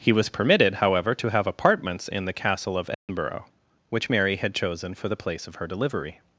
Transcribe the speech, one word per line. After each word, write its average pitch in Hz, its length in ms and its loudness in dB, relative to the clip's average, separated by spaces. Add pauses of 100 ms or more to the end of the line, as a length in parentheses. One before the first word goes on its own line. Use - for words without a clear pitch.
He 123 80 6
was 110 180 4
permitted, 113 460 4
however, 95 380 2
to 117 160 -2
have 104 160 2
apartments - 600 0
in 95 180 -4
the 92 80 -4
Castle 98 420 -2
of 90 160 -4
Edinburgh, - 540 -6 (440)
which 117 200 -2
Mary 98 260 2
had 98 200 -4
chosen 90 400 -4
for - 120 -8
the 98 80 -2
place 82 300 -8
of 87 120 -16
her 85 100 -6
delivery. 92 560 -4 (160)